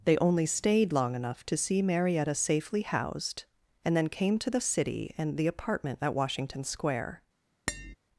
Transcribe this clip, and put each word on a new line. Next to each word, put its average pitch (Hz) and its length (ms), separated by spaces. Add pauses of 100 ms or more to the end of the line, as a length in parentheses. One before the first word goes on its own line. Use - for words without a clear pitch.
They 160 120
only 175 280
stayed 208 460
long 127 240
enough 120 300
to 160 120
see 190 240
Marietta 170 540
safely 160 460
housed - 640 (380)
and 165 120
then 160 140
came 202 300
to - 100
the 247 120
city 131 560
and 151 200
the 156 100
apartment 170 540
at 143 140
Washington 135 480
Square. 139 600 (960)